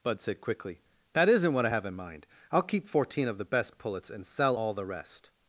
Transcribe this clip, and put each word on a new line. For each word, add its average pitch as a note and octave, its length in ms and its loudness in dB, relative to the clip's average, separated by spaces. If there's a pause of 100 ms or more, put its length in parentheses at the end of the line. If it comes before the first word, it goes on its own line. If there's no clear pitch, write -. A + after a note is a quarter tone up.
Bud A2+ 180 -2
said G#2 200 -4
quickly, - 400 -6 (320)
"That F3 160 6
isn't F3+ 240 4
what B2+ 120 2
I A2+ 40 2
have A2 180 0
in F#2+ 100 -6
mind. F2 320 -12 (240)
I'll F3 120 4
keep - 240 -2
fourteen C#3 400 0
of G#2+ 100 -4
the G2+ 80 -6
best - 320 0
pullets F#2+ 320 -6
and G2+ 160 -10
sell C3+ 300 2
all A2 220 0
the G2 120 -4
rest." - 460 -10 (180)